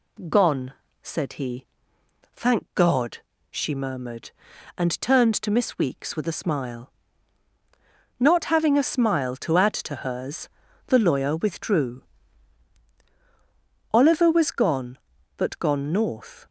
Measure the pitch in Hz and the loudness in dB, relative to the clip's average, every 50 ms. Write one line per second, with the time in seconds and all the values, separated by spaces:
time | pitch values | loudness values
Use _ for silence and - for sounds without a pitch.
0 | _ _ _ - 190 160 - 208 190 165 143 135 127 127 - _ _ _ _ _ | _ _ _ -14 -8 2 4 4 4 4 2 0 -4 -8 -12 _ _ _ _ _
1 | _ - - 160 143 131 - - 143 127 123 127 _ _ _ _ _ _ _ _ | _ -8 -6 -4 -4 -4 -6 -6 -6 -6 -6 -8 _ _ _ _ _ _ _ _
2 | _ _ _ _ _ _ _ - - 247 247 196 - _ _ - 175 175 151 131 | _ _ _ _ _ _ _ -4 0 0 0 0 -2 _ _ 2 2 2 2 0
3 | 120 - - - _ _ _ _ _ _ - - - - 143 139 135 135 131 127 | -2 -4 -8 -16 _ _ _ _ _ _ -10 -8 -6 -6 -4 -4 -4 -6 -6 -8
4 | 123 120 117 117 - - _ _ _ - - - - - - - 175 175 - - | -8 -10 -10 -12 -14 -18 _ _ _ -20 -20 -20 -20 -20 -4 -2 -2 -2 -2 -4
5 | - - 269 254 240 226 214 - - 214 208 233 240 - - - 160 131 - _ | 0 2 4 4 4 2 2 0 -2 0 0 0 0 -2 -4 -2 -2 -2 -2 _
6 | - - - 160 143 165 156 - - 170 151 143 131 123 120 117 120 _ _ _ | -12 -8 -8 -4 -4 -4 -6 -4 -4 -2 -2 -2 -4 -6 -8 -12 -14 _ _ _
7 | _ _ _ _ _ _ _ _ _ _ _ _ _ _ _ _ _ _ _ _ | _ _ _ _ _ _ _ _ _ _ _ _ _ _ _ _ _ _ _ _
8 | _ _ _ _ 233 285 349 339 - - 330 320 311 302 277 285 269 - - 262 | _ _ _ _ 4 4 4 4 2 0 0 2 2 2 2 2 0 0 0 0
9 | 233 220 190 147 131 127 127 - - - 160 175 196 214 - - - - 143 120 | 2 2 2 0 0 -2 -4 -6 -2 2 2 4 4 2 0 -4 -8 -8 -10 -6
10 | - 131 123 123 131 135 165 - - - _ _ _ _ _ _ _ - 262 254 | -6 -6 -6 -6 -8 -10 -10 -12 -14 -18 _ _ _ _ _ _ _ 2 2 4
11 | 214 180 143 139 135 139 156 165 214 208 - - - - - 165 135 120 120 131 | 4 4 2 2 0 0 -2 0 -2 -4 -4 -6 -2 0 0 2 2 0 -6 -12
12 | _ _ _ _ _ _ _ _ _ _ _ _ _ _ _ _ _ _ _ _ | _ _ _ _ _ _ _ _ _ _ _ _ _ _ _ _ _ _ _ _
13 | _ _ _ _ _ _ _ _ _ _ _ _ _ _ _ _ _ _ - 233 | _ _ _ _ _ _ _ _ _ _ _ _ _ _ _ _ _ _ 4 6
14 | 269 311 330 - 349 339 320 339 311 - - - 233 175 143 131 127 123 127 _ | 6 6 6 4 4 4 4 2 0 0 0 0 2 2 2 -2 -4 -8 -12 _
15 | _ _ _ _ _ _ _ - 190 - - _ - 156 143 139 139 147 165 202 | _ _ _ _ _ _ _ -4 -4 -4 -4 _ 0 0 0 0 0 -2 0 0
16 | 226 170 113 110 - - - - - _ | 0 -2 -4 -8 -12 -20 -20 -20 -20 _